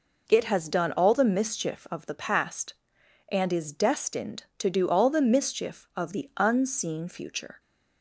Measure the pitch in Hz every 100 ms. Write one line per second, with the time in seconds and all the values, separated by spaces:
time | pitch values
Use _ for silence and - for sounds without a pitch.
0 | _ _ _ 220 233 196 160 180 170 -
1 | 185 240 247 185 214 - 175 - - 160
2 | - 147 - 190 160 - - - _ _
3 | _ _ _ 190 185 175 151 147 214 294
4 | - - 95 - - _ 202 190 180 175
5 | 247 311 262 262 269 - 180 - - -
6 | 170 185 - - 202 247 262 - 165 160
7 | 170 - - - - - _ _ _ _